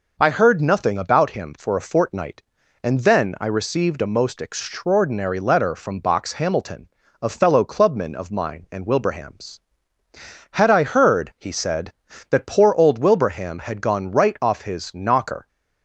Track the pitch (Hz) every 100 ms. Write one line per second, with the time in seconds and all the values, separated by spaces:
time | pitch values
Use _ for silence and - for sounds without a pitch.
0 | _ _ 151 135 233 190 147 202 117 101
1 | 92 127 156 110 78 76 - 95 - 160
2 | 175 98 76 - _ _ _ _ 120 131
3 | 127 214 101 92 110 107 - 170 175 143
4 | 104 110 123 - - - - - 175 196
5 | 175 107 95 92 98 165 98 80 - 98
6 | 90 85 - - 165 175 - 76 - _
7 | _ _ 117 - 180 139 101 - 208 117
8 | 82 71 90 101 82 76 - 95 92 135
9 | 101 82 69 - - - _ _ _ _
10 | _ - - - _ - 220 202 143 262
11 | 240 98 78 _ 101 - 95 80 82 _
12 | _ - - 135 - - 208 170 160 117
13 | 156 214 117 85 90 85 - 104 113 101
14 | 95 110 110 - 120 104 104 87 - 90
15 | 101 127 - - - _ _ _